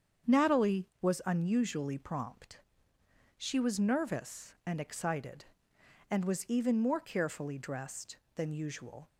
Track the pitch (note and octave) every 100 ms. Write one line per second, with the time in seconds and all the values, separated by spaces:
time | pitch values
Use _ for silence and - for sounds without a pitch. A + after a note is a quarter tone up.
0 | _ _ - C4+ D#4 C#4 G#3 G3 F#3 _
1 | F3+ F3+ - E3+ E3+ A#3 A3+ D#3 C#3 C#3
2 | - D3+ A#2 - - - _ _ _ _
3 | _ _ _ _ - C4 B3 G3+ G3+ C#4
4 | D#4+ C#3+ - - - - - D#3+ D3 -
5 | E3 D#3 B2+ C#3+ - _ _ _ - -
6 | _ G3+ F#3 F3+ - A#3+ A#3+ A3+ A#3 -
7 | - G3 D#3 - D3 C#3 C3 C3+ C3+ -
8 | - - _ - D#3 D3+ D3+ C#3 A#2+ A#2+
9 | D#3